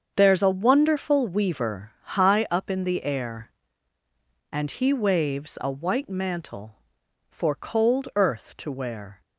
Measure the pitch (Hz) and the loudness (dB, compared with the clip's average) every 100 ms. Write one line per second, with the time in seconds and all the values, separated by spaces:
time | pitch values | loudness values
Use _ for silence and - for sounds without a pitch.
0 | _ - 196 185 196 185 226 277 302 302 | _ 4 4 6 2 2 4 4 4 0
1 | - 285 233 180 196 156 117 98 107 _ | 2 0 2 0 -2 0 -4 -4 -12 _
2 | - 196 190 208 220 180 - 190 185 180 | -6 2 4 4 0 -2 -2 -4 -2 -2
3 | - 139 120 113 113 _ _ _ _ _ | -2 -4 -4 -8 -12 _ _ _ _ _
4 | _ _ _ _ _ 147 147 - 262 277 | _ _ _ _ _ -6 -4 -2 0 2
5 | 202 180 151 139 147 - 139 135 170 240 | 2 2 0 -4 -8 -6 -6 -4 -2 -4
6 | - 185 190 175 - 104 110 _ _ _ | -4 -4 -2 -4 -6 -12 -12 _ _ _
7 | _ _ _ _ 160 147 - 220 226 262 | _ _ _ _ -2 -2 -2 2 2 2
8 | - 208 185 113 - - 156 131 127 113 | -2 2 2 0 -12 -12 -8 -6 -6 -6
9 | 104 101 _ | -12 -16 _